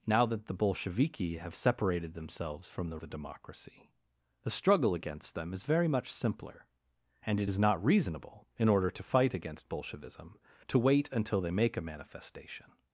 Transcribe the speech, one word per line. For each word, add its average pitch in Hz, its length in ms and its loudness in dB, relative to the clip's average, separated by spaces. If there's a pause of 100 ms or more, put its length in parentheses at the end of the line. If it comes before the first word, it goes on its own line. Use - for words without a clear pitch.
"Now 110 180 6
that 113 220 -4
the 92 80 -6
Bolsheviki 95 800 0
have 85 160 -8
separated 87 600 0
themselves 80 520 -6
from 87 200 -4
the 80 120 -6
the 78 80 -10
democracy, - 840 -12 (520)
the 120 80 -2
struggle 160 420 4
against 82 400 -6
them 85 220 -4
is 92 80 -8
very 165 260 2
much 131 240 -2
simpler, - 540 -4 (560)
and 104 180 0
it 101 80 0
is 98 120 0
not 101 240 4
reasonable, 120 760 0
in 113 120 4
order 95 220 4
to - 140 -12
fight 131 280 2
against - 360 -8
Bolshevism, 76 720 -10 (260)
to 127 120 4
wait 139 340 4
until 107 280 2
they 87 120 -2
make 110 240 2
a 82 100 -6
manifestation. - 840 -14 (200)